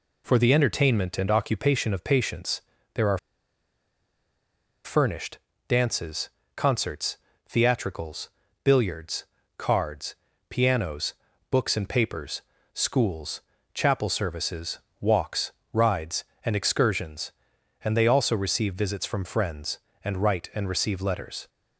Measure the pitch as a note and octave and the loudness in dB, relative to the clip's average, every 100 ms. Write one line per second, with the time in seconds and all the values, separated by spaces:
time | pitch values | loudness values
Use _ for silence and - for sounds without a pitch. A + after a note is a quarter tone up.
0 | _ _ - B2 A#2 D3 C3 - C#3 A2 | _ _ 2 4 6 6 4 4 2 4
1 | F#2 - F#2+ G#2+ - G#2 C#3+ C#3 A2 F#2+ | 0 -2 2 2 2 0 0 0 0 -2
2 | - C3+ - E2+ F2 - _ _ _ - | 2 0 0 -6 -6 -8 _ _ _ -2
3 | G#2+ G2 _ _ _ _ _ _ _ _ | 0 0 _ _ _ _ _ _ _ _
4 | _ _ _ _ _ _ _ _ - D#3 | _ _ _ _ _ _ _ _ -2 2
5 | B2+ E2 - - _ _ _ B2 A#2+ - | 2 -2 -10 -14 _ _ _ 2 2 -2
6 | E2 D#2+ - _ _ - C#3+ A#2+ F2+ D2 | -6 -8 -10 _ _ 0 0 2 -4 -6
7 | - - _ _ _ A#2 A#2 B2 G2 - | -8 -8 _ _ _ 2 4 2 -4 -6
8 | E2 D#2 - _ _ _ - C3+ G2+ E2 | -10 -10 -14 _ _ _ 4 4 2 -4
9 | D#2+ - - _ _ - - G#2+ D#2 D2 | -8 -10 -10 _ _ -8 0 0 0 -6
10 | - - _ _ _ - B2+ B2+ E2+ D2 | -14 -16 _ _ _ 0 2 2 -2 -4
11 | - - _ _ _ C3 - A2 G2 B2+ | -8 -10 _ _ _ 0 0 -2 0 0
12 | A2+ E2 D2 - _ _ _ - - C3+ | 0 -4 -8 -12 _ _ _ -6 0 2
13 | A2 D#2+ D2+ - _ _ _ - C#3+ C3+ | 0 -2 -10 -12 _ _ _ 0 0 2
14 | G2+ - F#2+ D#2+ - E2 E2 - _ _ | -2 -2 -4 -4 -6 -6 -10 -12 _ _
15 | G#2 G#2 E2 - - _ _ A2 A2+ F2+ | 2 2 2 -6 -8 _ _ 2 2 2
16 | D#2+ - - _ A#2+ G#2 - - A#2+ F#2+ | -4 -8 -10 _ -4 -2 -2 2 2 2
17 | E2 D#2 - _ _ _ _ _ A2 A2 | -6 -10 -14 _ _ _ _ _ 0 4
18 | A2+ C3+ - G#2+ G2 - G#2 F#2 G2+ G2 | 4 4 2 0 0 0 -2 0 -2 -2
19 | - G2+ F#2 A#2 F#2 D2+ D2 - _ _ | -4 -4 -2 -2 -2 -4 -10 -12 _ _
20 | G2+ F#2 G#2 F#2+ - G#2+ G2 F2+ A2 F#2+ | -6 0 0 0 -4 -6 -2 -2 -2 -2
21 | G2 F#2 - - - _ _ | -2 -4 -6 -14 -16 _ _